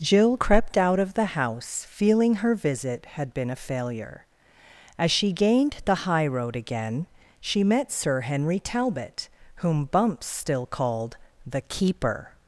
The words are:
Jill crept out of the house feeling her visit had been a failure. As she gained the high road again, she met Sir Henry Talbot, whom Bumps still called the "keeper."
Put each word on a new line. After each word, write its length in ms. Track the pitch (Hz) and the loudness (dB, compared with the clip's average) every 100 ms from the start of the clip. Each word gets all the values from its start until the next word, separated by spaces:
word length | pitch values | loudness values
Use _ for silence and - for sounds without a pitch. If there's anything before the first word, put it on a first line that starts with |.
Jill 340 | 156 196 226 | 4 4 6
crept 440 | 247 - 214 - 208 | 2 6 6 6 2
out 200 | 185 185 | 2 2
of 180 | 190 | 0
the 100 | 208 | -2
house 600 | 196 - 123 113 - - - | -2 0 -2 -4 -10 -12 -12
feeling 460 | - 208 220 233 | 0 4 4 4
her 200 | 214 233 | 2 0
visit 500 | 220 151 127 131 120 - | 0 -2 -2 -6 -8 -10
had 180 | - 135 | -8 -6
been 160 | 139 123 | -4 -4
a 60 | |
failure. 680 | 127 - 127 123 113 104 - _ _ _ _ - - - - | -6 -6 -6 -4 -8 -10 -16 _ _ _ _ -20 -20 -20 -2
As 140 | 165 | 0
she 220 | - 202 | 2 0
gained 440 | 170 208 247 285 - | 2 4 4 2 0
the 120 | - 185 | 0 0
high 200 | 190 165 | 2 0
road 300 | 151 127 120 | 0 -2 -4
again, 500 | 120 113 120 110 120 175 - _ _ | -6 -6 -4 -2 -4 -6 -14 _ _
she 240 | - 202 | -4 0
met 260 | 202 240 285 | 2 2 0
Sir 300 | - 151 131 | -4 -2 -2
Henry 400 | 120 143 151 190 | -2 -2 0 -2
Talbot, 680 | - 240 254 139 104 - - - - - | -2 -2 -2 -4 -8 -12 -14 -20 -20 -4
whom 280 | 175 156 | 0 0
Bumps 400 | 139 175 226 170 | 2 2 2 0
still 400 | - - - 135 | -8 -8 -2 -4
called 520 | 123 - 123 113 117 - - _ | -4 -2 -2 -2 -6 -10 -20 _
the 140 | - 135 | -8 -8
"keeper." 680 | - - 190 - 117 101 - - | -6 -2 0 2 -2 -2 -10 -20